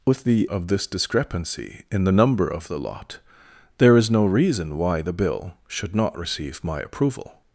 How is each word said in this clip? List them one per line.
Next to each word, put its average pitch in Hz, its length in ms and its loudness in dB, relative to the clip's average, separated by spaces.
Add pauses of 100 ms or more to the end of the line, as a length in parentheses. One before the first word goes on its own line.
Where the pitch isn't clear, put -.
With 131 180 2
the 117 240 2
of 87 220 -6
this 98 180 0
discrepancy - 1040 -6
in 95 140 0
the 92 80 4
number 104 340 4
of 76 220 -8
the 78 100 -6
lot 53 400 -12 (580)
there 120 200 8
is 113 120 4
no 110 160 4
reason 98 520 0
why 85 240 0
the 85 120 -6
bill 85 420 -4 (140)
should 95 260 -8
not 110 220 0
receive 78 480 -8
my 78 160 -6
approval. - 640 -6 (120)